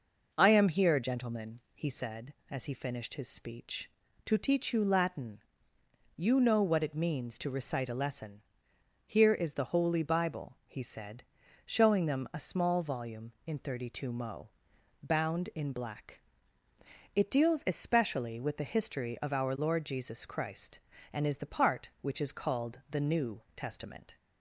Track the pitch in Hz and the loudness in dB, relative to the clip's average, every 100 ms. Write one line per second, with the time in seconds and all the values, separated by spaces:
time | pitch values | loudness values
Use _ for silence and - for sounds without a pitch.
0 | _ _ _ - 196 214 202 156 185 143 | _ _ _ 4 8 8 6 6 4 4
1 | 123 123 120 117 110 117 _ _ 143 - | 0 -4 -4 -6 -8 -12 _ _ -4 -2
2 | 117 113 127 - _ 135 - 135 - 123 | -4 -6 -12 -16 _ -6 -4 -4 -4 -4
3 | 113 - 123 - 117 117 - - - _ | -6 -6 -4 -4 -6 -12 -10 -10 -10 _
4 | _ _ - 214 - 269 - 226 202 190 | _ _ 0 0 2 0 2 0 2 2
5 | 180 - 120 104 _ _ _ _ _ _ | 2 -2 -8 -10 _ _ _ _ _ _
6 | _ - 185 269 240 214 190 160 147 151 | _ -4 0 4 4 4 4 2 0 0
7 | 170 143 120 - 147 131 - 139 123 123 | 0 0 -4 -4 -4 -2 0 0 -2 -2
8 | 143 - 104 101 _ _ _ _ _ _ | -2 -4 -8 -14 _ _ _ _ _ _
9 | _ 214 214 220 160 - 127 175 170 170 | _ 6 6 6 0 -2 0 2 2 0
10 | 151 165 170 123 76 - _ 135 123 - | 2 0 0 -4 -12 -16 _ -8 -6 -6
11 | 104 117 _ _ _ - - - 220 202 | -8 -14 _ _ _ -20 -4 4 6 6
12 | 160 135 135 151 - 180 175 180 151 127 | 2 0 -2 -4 -2 0 2 0 -2 -4
13 | 120 110 113 _ - 151 - 123 123 - | -4 -10 -12 _ -8 -6 -4 -4 -6 -6
14 | 131 120 117 80 - _ _ _ _ _ | -4 -4 -6 -8 -12 _ _ _ _ _
15 | 139 156 160 170 180 - 143 123 120 104 | -2 0 0 -2 -4 -4 -4 -4 -6 -8
16 | - - _ _ _ _ _ _ - - | -16 -20 _ _ _ _ _ _ -20 -20
17 | - - 196 269 320 311 - - - 233 | -4 0 4 6 6 4 0 -2 2 2
18 | 214 139 117 117 139 - 143 226 - - | 4 -2 -4 -2 -4 -4 0 0 0 -4
19 | 120 120 147 139 131 135 151 165 151 135 | -4 -4 -4 -2 -2 0 0 0 -2 -4
20 | 123 117 - - 110 98 - - _ - | -4 -6 -4 -6 -6 -4 -6 -8 _ -20
21 | - - 147 143 151 - 254 127 - _ | -8 -2 0 -2 -6 2 2 2 -10 _
22 | 143 - 143 - - 123 117 - _ 147 | -6 -2 -4 -2 -2 -2 -4 -10 _ -2
23 | 143 165 120 104 _ - 123 - 101 - | 0 0 -2 -6 _ -10 -6 -6 -6 -12
24 | - - _ _ | -18 -20 _ _